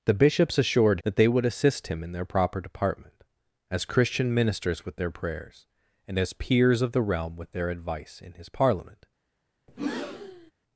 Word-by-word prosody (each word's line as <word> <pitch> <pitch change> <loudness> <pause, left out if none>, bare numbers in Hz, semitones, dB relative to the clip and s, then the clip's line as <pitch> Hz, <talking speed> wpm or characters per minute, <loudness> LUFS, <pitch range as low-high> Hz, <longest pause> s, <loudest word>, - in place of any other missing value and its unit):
The 110 - +5
Bishops 150 - +4
assured 110 -8 +4
that 105 -2 -3
they 110 0 +7
would 125 +1 +2
assist 135 +3 +1
him 80 +1 -5
in 85 - -9
their 90 0 -6
proper 95 -2 0
department, - - -5 0.5
as - - -3
Christian 125 0 +1
ministers 100 -8 0
with - - -11
their 90 -3 -4
prayers, 85 -2 -9 0.4
and 95 - -6
as 90 -1 0
peers 125 -1 +3
of 125 -2 -1
the 125 - +3
realm 85 -6 -3
with 85 0 -14
their 90 -1 -3
advice 85 -3 -9
in 90 -1 -18
his 85 -1 -18
Parliament. 120 -11 -1
100 Hz, 165 wpm, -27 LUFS, 85-125 Hz, 0.5 s, they